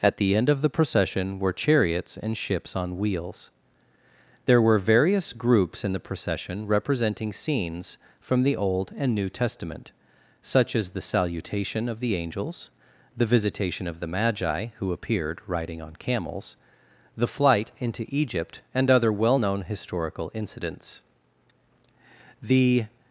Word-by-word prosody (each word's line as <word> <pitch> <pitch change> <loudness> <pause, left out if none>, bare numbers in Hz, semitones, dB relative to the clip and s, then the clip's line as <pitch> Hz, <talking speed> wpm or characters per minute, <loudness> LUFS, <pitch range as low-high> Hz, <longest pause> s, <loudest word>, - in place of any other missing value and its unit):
At 100 - +5
the 100 -1 +3
end 115 +6 +3
of 145 -2 +3
the 155 - +3
procession 95 - +1
were 95 -1 0
chariots 90 - +2
and 110 +1 -3
ships 95 -4 -3
on 90 -1 -3
wheels. 95 -4 -4 1.0
There 120 -1 +8
were 110 -1 +6
various 145 - +4
groups 115 -7 +2
in 100 - -1
the 95 - -2
procession 100 +4 -5
representing 110 0 0
scenes 90 - -3 0.2
from 130 -1 +1
the 140 +2 +3
Old 95 -1 -1
and 130 -4 0
New 100 -2 -1
Testament, 120 +4 -5 0.5
such - - +3
as 100 -5 0
the - - -6
Salutation 100 +6 -1
of 115 -1 -6
the 120 -6 0
Angels, 85 -2 -6 0.5
the 120 - +2
Visitation 105 -5 +1
of 85 -1 -7
the 85 - -5
Magi, 110 +3 -1
who 95 -2 -2
appeared 85 -5 -3
riding 80 -2 -5
on 80 0 -13
camels, 125 -2 -4 0.6
the 120 +1 +2
Flight 130 -7 +3
into 115 -2 -4
Egypt, 140 - -3
and 130 0 +2
other 120 -4 +6
well 115 +6 +3
known 100 -5 0
historical 90 -4 -5
incidents. 110 -2 -7 1.4
The 125 -2 +4
105 Hz, 145 wpm, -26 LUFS, 95-120 Hz, 1.4 s, There